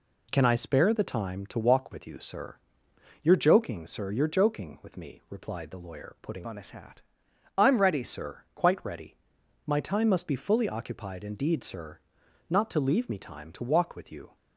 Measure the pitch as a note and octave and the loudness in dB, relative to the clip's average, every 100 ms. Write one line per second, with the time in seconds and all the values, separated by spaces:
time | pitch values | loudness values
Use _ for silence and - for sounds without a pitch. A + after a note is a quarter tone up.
0 | _ _ _ - B2+ A#2+ - C3 F#3 A3+ | _ _ _ 2 4 2 2 4 4 2
1 | - A#2 F#2+ F#2+ G2 A#2 A2+ C3 - E2 | -2 -2 -2 -6 -4 0 4 2 0 -14
2 | - D2 - D#2+ C#2+ - _ _ _ _ | -12 -10 -8 -8 -10 -14 _ _ _ _
3 | - - D3+ F3+ D3 G3+ A3 F#2+ D#2+ - | -20 -2 4 6 8 6 6 -8 -6 -6
4 | G2 G#2+ D#3 F#3 G#3+ A3+ E2 - - - | -4 0 0 4 2 2 -10 -10 -14 -10
5 | D#2 - _ G2 - F2+ D#2+ F2+ E2+ D2+ | -12 -12 _ -12 -8 -8 -8 -10 -10 -12
6 | D2 - - B2 G2+ G#2 - A2+ F2 - | -14 -14 -10 -10 -8 -10 -12 -14 -16 -20
7 | _ _ _ _ _ - A3+ A#3+ F#3+ D3+ | _ _ _ _ _ 4 4 6 4 2
8 | A2+ - D2+ - _ - F3 F#3+ G#2+ E2+ | -4 -6 -8 -10 _ 2 2 2 -6 -8
9 | D#2 _ _ _ _ _ - D3 - G3+ | -12 _ _ _ _ _ -2 -2 0 0
10 | A3+ F#3 - C3 - A3+ A3+ A2 - A2 | 2 2 0 -4 0 0 0 -4 -8 -8
11 | G2 F#2 G#2 G#2 D3 D3+ - F2+ D#2 D2+ | -8 -8 -8 -2 0 -2 -4 -10 -10 -14
12 | _ _ _ _ _ F3+ A3+ D#3+ C3+ F#3+ | _ _ _ _ _ 0 2 0 2 0
13 | B3 G#2 - D2+ D#2 - A#2+ D#3 F3+ - | 0 -8 -8 -12 -14 -8 0 0 0 -8
14 | - D2+ B1+ _ _ | -12 -14 -14 _ _